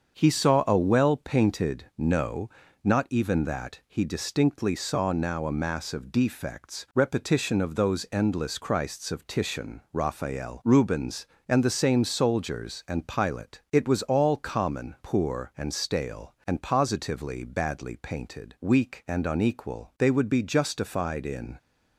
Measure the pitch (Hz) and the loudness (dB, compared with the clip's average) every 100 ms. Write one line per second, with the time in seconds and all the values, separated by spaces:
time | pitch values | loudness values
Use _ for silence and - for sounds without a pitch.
0 | _ - 156 - 147 139 123 101 90 120 | _ 2 4 4 4 4 4 2 4 4
1 | 143 147 - 131 107 - 82 65 - - | 4 2 0 4 4 2 -2 -2 -10 -2
2 | 78 87 62 57 113 - - _ 101 117 | 0 2 0 -6 -8 -14 -20 _ 2 2
3 | - 120 107 87 73 67 62 - _ - | 2 0 2 2 2 -2 -8 -14 _ -4
4 | 85 90 - - 143 - 107 85 - 143 | -2 -2 -4 2 2 2 -2 -2 -2 0
5 | 95 87 85 82 78 73 82 82 - 78 | 0 0 0 -2 -2 -2 -2 -4 -6 -10
6 | 65 117 127 - 71 57 - - - 123 | -2 0 0 -2 -10 -10 -14 -14 -2 0
7 | 139 117 - 147 - 104 90 80 101 92 | 2 0 0 0 2 0 0 2 2 0
8 | - 101 104 90 73 - - 95 69 - | -2 0 2 0 -4 -6 -2 -2 -2 -8
9 | - 78 - - 110 - - 57 _ 80 | -8 -8 -4 -4 -2 -6 -8 -12 _ -2
10 | 76 - 71 65 60 62 113 135 117 80 | -2 -2 -6 -6 -8 -4 6 6 6 0
11 | 64 - - _ - 127 123 - 139 123 | -2 -8 -14 _ 2 2 4 2 2 4
12 | 117 - 123 117 90 62 57 - - 87 | 2 2 2 2 -2 -8 -8 -14 -4 -4
13 | - - 98 62 55 - _ 147 127 127 | -2 -2 -2 -2 -12 -20 _ 0 4 0
14 | - 135 147 147 - 117 90 67 62 - | 2 2 2 0 -2 -2 0 -2 -8 -14
15 | - 110 78 62 64 - 73 - - 90 | -2 0 0 -2 -8 -6 -6 -4 -4 -4
16 | 64 52 60 _ - 87 - 127 139 98 | -4 -10 -16 _ -4 -4 0 0 2 -2
17 | - 69 73 62 62 65 80 69 64 58 | -4 -6 -6 -8 -6 -4 -2 -4 -10 -12
18 | - 76 58 - 55 - 90 131 120 - | -8 -8 -8 -14 -16 -8 2 2 2 -8
19 | - 87 82 80 113 - - 58 57 _ | -4 -2 0 2 0 -2 -10 -10 -12 _
20 | 127 131 117 127 101 151 143 - 104 95 | 2 2 2 0 2 0 0 -4 -4 -2
21 | 82 78 69 65 58 62 _ _ _ | -2 -4 -6 -8 -10 -14 _ _ _